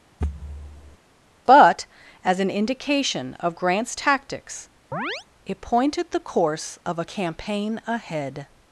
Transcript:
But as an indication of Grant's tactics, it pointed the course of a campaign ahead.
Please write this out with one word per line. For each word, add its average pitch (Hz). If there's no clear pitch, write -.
But 240
as 185
an 196
indication 226
of 170
Grant's 185
tactics, -
it -
pointed 294
the 349
course 160
of 170
a 165
campaign 208
ahead. 147